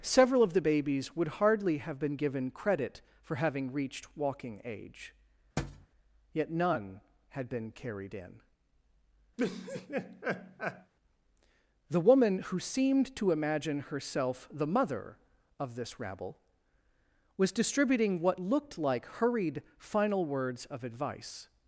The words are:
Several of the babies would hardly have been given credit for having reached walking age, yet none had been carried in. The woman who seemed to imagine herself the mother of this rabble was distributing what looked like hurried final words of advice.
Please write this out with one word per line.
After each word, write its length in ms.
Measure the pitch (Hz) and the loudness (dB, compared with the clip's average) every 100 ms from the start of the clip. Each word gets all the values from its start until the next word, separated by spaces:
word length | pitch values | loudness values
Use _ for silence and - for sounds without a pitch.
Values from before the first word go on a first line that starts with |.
Several 400 | - - 254 262 | 4 6 8 6
of 120 | 214 | 6
the 80 | 175 | 4
babies 580 | 156 151 143 139 131 165 | 4 2 2 -2 -2 -4
would 220 | 165 - | -4 2
hardly 400 | 208 214 196 147 | 4 4 0 -2
have 200 | 160 139 | -4 -4
been 160 | 147 | -2
given 360 | 139 147 131 131 | 0 -2 0 -4
credit 500 | - 208 170 120 - _ _ | -2 0 0 -2 -6 _ _
for 140 | - | -8
having 380 | 143 160 135 131 | -2 -2 -2 -4
reached 420 | 143 135 - - - | -4 -4 -8 -14 -4
walking 440 | 143 131 127 104 | -4 -4 -12 -10
age, 500 | 120 101 95 - - _ _ _ _ - 139 - - _ _ _ _ | -10 -10 -12 -16 -20 _ _ _ _ -8 -8 -14 -20 _ _ _ _
yet 200 | 160 151 | -4 -2
none 500 | 165 175 127 98 98 _ _ _ | 0 2 0 -4 -12 _ _ _
had 200 | 139 127 | -10 -6
been 220 | 123 110 | -6 -6
carried 420 | - 127 104 98 | -8 -8 -8 -8
in. 280 | 101 87 110 _ _ _ _ _ _ _ _ _ - 254 - - 539 - 285 - - - - - - 208 - - _ _ _ _ _ _ _ _ _ _ | -10 -14 -20 _ _ _ _ _ _ _ _ _ -4 -2 -2 -10 -12 -6 -8 -8 -8 -6 -6 -8 -8 -8 -8 -20 _ _ _ _ _ _ _ _ _ _
The 100 | 165 | 4
woman 380 | 170 269 226 190 | 8 8 6 2
who 200 | - 185 | -2 -4
seemed 560 | - - 269 269 262 - | -2 0 4 4 2 2
to 140 | 202 | 2
imagine 500 | 156 151 156 156 143 | 2 2 0 -2 -4
herself 680 | 139 143 - 156 127 127 - | -4 -6 -4 -2 -2 -2 -10
the 160 | 147 151 | -4 0
mother 520 | 214 208 110 101 - _ _ _ _ | 2 0 -2 -8 -18 _ _ _ _
of 160 | 135 | -6
this 240 | 117 113 - | -6 -8 -6
rabble 400 | 104 95 95 - _ _ _ _ _ _ _ _ _ - | -8 -6 -10 -10 _ _ _ _ _ _ _ _ _ 0
was 140 | 190 | 2
distributing 680 | - 220 - 269 254 214 175 | 2 0 2 4 4 4 4
what 200 | 175 185 | 2 0
looked 400 | 185 285 285 - | 0 0 0 -2
like 260 | 147 123 | 0 0
hurried 580 | - - 233 240 170 139 - _ | -2 0 0 2 -2 -4 -12 _
final 480 | - 214 208 196 | -2 0 2 2
words 420 | 165 139 127 123 - | 0 0 -2 -4 -10
of 180 | 135 | -8
advice. 640 | 120 117 139 95 - - - _ | -8 -4 -6 -6 -12 -14 -16 _